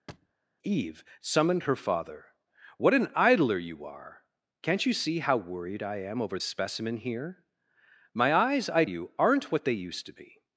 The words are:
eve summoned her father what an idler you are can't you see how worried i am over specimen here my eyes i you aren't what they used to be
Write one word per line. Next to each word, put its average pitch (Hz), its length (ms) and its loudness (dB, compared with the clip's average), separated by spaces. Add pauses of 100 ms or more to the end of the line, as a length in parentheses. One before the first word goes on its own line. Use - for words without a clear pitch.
(640)
eve 120 400 -2 (160)
summoned 165 440 2
her 135 120 2
father 82 580 -4 (440)
what 170 160 4
an 247 220 2
idler 165 420 4
you 82 280 -8
are 71 380 -18 (380)
can't 185 240 0
you 247 80 2
see 165 260 -4
how 139 180 2
worried 90 440 -6
i 104 160 -6
am 101 240 -6
over 98 200 -4
specimen 113 560 -6
here 127 460 -8 (680)
my 127 220 2
eyes 240 340 2
i 165 160 4
you 90 340 -4
aren't 240 340 2
what 156 120 0
they 135 80 2
used 90 340 -6
to - 60 -16
be - 300 -20 (160)